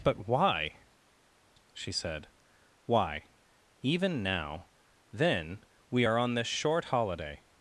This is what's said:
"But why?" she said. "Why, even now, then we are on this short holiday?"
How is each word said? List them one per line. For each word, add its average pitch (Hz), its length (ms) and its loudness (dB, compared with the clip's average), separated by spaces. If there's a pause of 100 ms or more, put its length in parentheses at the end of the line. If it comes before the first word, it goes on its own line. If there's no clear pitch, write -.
"But 117 240 0
why?" 117 500 0 (960)
she - 180 -10
said. 78 360 -6 (600)
"Why, 87 380 2 (580)
even 170 400 0
now, 87 440 -2 (460)
then 95 520 0 (260)
we 123 140 4
are 113 140 4
on 123 180 2
this 117 120 0
short 160 380 0
holiday?" 85 560 -2 (200)